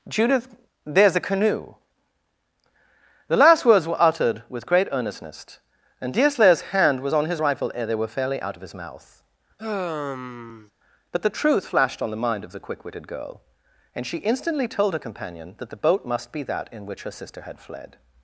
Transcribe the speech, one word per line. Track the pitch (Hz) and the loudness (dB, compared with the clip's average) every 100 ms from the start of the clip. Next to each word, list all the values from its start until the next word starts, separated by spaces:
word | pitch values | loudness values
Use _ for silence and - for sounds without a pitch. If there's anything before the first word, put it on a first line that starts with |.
| - | -4
Judith, | - 233 269 - - _ _ | 0 2 2 -2 -20 _ _
there's | - 151 202 | 2 6 6
a | 165 | 4
canoe!" | - 190 214 120 73 - _ _ _ _ _ _ _ _ _ _ _ _ _ _ _ | 0 0 0 0 -8 -20 _ _ _ _ _ _ _ _ _ _ _ _ _ _ _
The | 170 | 6
last | 294 - | 8 8
words | 247 202 156 | 6 6 4
were | 165 | 4
uttered | 165 160 123 110 - | 4 4 0 0 -8
with | 123 | -10
great | - 180 190 | 2 2 2
earnestness, | 131 110 - 80 - - - _ _ _ _ | -2 -4 -6 -14 -16 -20 -20 _ _ _ _
and | 127 | -4
Deerslayer's | 143 294 285 202 170 | 2 0 6 6 6
hand | - 196 165 131 | 2 2 2 2
was | 139 | 0
on | 151 160 | 0 0
his | 165 | -2
rifle | 151 135 123 | -2 0 -4
ere | - 110 | -2 -2
they | 110 | -2
were | 110 | -2
fairly | - 131 139 | -2 -4 -4
out | 98 87 | -6 -8
of | |
his | 90 95 | -12 -12
mouth. | 85 65 - _ _ _ _ _ 220 202 180 156 143 131 127 120 117 113 107 _ _ _ _ | -12 -14 -20 _ _ _ _ _ -8 -6 -4 -4 -6 -6 -10 -12 -14 -16 -20 _ _ _ _
But | - | -4
the | 214 | -4
truth | - 302 240 | 0 2 2
flashed | - 165 131 - | 2 2 2 0
on | 117 | -6
the | 107 | -2
mind | 120 107 | -2 -4
of | 95 | -6
the | 95 | -12
quick | - 101 | -10 -8
witted | 87 85 76 | -8 -10 -8
girl, | 80 50 - _ _ _ _ _ | -8 -8 -12 _ _ _ _ _
and | - 127 | -10 -6
she | 175 | -4
instantly | - 247 330 302 240 | -2 -2 -2 -2 -4
told | - 202 | 0 0
her | 165 | -2
companion | 123 104 95 85 82 101 | -8 -10 -10 -10 -14 -12
that | 120 | -12
the | 107 | 0
boat | - 190 | 2 2
must | 123 120 - | -2 -6 -4
be | 156 | -10
that | 127 90 78 | -6 -6 -6
in | 107 | -10
which | 101 98 | -10 -8
her | 104 | -10
sister | - 87 - | -10 -14 -12
had | 87 73 | -14 -14
fled. | - - 64 _ _ _ | -14 -14 -14 _ _ _